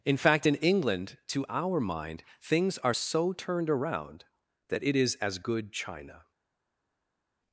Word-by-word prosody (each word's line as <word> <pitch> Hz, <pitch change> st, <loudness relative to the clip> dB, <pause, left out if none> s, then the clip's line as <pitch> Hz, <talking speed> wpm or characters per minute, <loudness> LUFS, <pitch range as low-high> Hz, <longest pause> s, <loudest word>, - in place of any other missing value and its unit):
In 140 Hz, -1 st, +2 dB
fact, 155 Hz, +1 st, +5 dB
in 145 Hz, -2 st, +6 dB
England, 155 Hz, -, +1 dB
to 140 Hz, -1 st, -2 dB
our 175 Hz, 0 st, -1 dB
mind, 80 Hz, -3 st, -5 dB, 0.2 s
things 175 Hz, +3 st, +1 dB
are 125 Hz, -2 st, +1 dB
so 165 Hz, +9 st, 0 dB
turned 175 Hz, -3 st, -3 dB
around 80 Hz, -, -3 dB, 0.4 s
that -, -, -2 dB
it 140 Hz, 0 st, +2 dB
is 130 Hz, -3 st, +3 dB
as 100 Hz, -3 st, -3 dB
good 110 Hz, +2 st, -4 dB
China. 75 Hz, -9 st, -9 dB
135 Hz, 145 wpm, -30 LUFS, -, 0.4 s, in